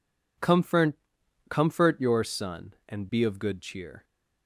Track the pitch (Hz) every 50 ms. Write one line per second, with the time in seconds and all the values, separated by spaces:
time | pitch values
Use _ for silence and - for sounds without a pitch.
0 | _ _ _ _ _ _ _ _ - - 175 180 165 - - 170 165 156 143 _
1 | _ _ _ _ _ _ _ _ _ _ - 147 151 160 - - 170 165 151 -
2 | 127 123 117 117 107 - - - 104 92 85 82 92 98 _ _ _ - 110 101
3 | 98 92 - 117 117 110 101 98 110 104 98 90 - - - 98 87 78 - -
4 | _ _ _ _ _ _ _ _ _